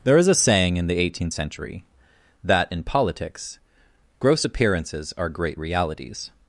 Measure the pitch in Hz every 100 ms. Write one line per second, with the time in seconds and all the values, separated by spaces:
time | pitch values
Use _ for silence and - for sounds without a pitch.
0 | 127 151 180 - - 98 90 87 85 87
1 | 87 - 85 - 78 - - 92 _ _
2 | _ _ _ _ 92 92 - 87 - 143
3 | 107 - 78 - - - _ _ _ _
4 | _ _ 127 156 123 - 113 90 78 78
5 | 76 - 85 78 82 73 80 90 85 78
6 | 65 - - _